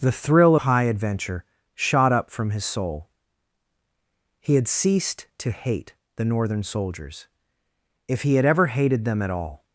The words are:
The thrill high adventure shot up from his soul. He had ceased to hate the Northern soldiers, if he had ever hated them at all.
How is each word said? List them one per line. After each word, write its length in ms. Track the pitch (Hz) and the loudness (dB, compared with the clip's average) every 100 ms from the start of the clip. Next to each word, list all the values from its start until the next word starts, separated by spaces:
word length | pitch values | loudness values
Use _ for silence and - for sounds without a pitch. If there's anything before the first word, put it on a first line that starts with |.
The 100 | 131 | -2
thrill 440 | - - 160 170 156 | -2 2 6 6 6
high 260 | 131 123 | 4 2
adventure 600 | 120 107 107 98 - 90 _ _ _ | 2 0 -2 -4 -6 -8 _ _ _
shot 360 | - - 139 131 | -8 0 2 4
up 200 | 120 - | 2 -2
from 180 | - 107 | -6 -4
his 160 | 104 | -4
soul. 440 | - - 92 78 - _ _ _ _ _ _ _ _ _ _ _ _ _ | -4 -6 -6 -8 -12 _ _ _ _ _ _ _ _ _ _ _ _ _
He 160 | - | 0
had 140 | 139 117 | 0 2
ceased 580 | - 190 196 - - - - | -2 0 0 -2 -10 -16 -8
to 120 | 127 | -8
hate 440 | - 131 104 - _ _ | -6 -4 -6 -6 _ _
the 80 | - | -6
Northern 400 | 113 117 110 107 | -2 0 -2 -2
soldiers, 640 | 101 107 95 85 71 - - _ _ _ _ _ _ _ - | -4 -4 -4 -6 -14 -16 -20 _ _ _ _ _ _ _ -6
if 160 | 127 | -2
he 120 | 143 | 2
had 100 | 135 | 4
ever 220 | 139 160 165 | 4 4 2
hated 360 | 120 139 127 | 2 0 2
them 180 | 113 107 | 0 -2
at 100 | 98 | -2
all. 340 | 90 80 73 _ | -4 -6 -12 _